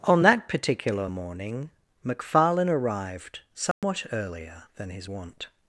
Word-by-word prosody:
On 175 0 +6
that 220 +2 +8
particular 110 -11 -1
morning 95 - -8 0.3
Macfarlane 165 +8 +3
arrived 105 - -3 0.2
somewhat 195 -2 -2
earlier 85 -6 -8
than 100 -3 -11
his 95 +1 -12
wont. 95 -3 -11
105 Hz, 115 wpm, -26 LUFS, -, 0.3 s, that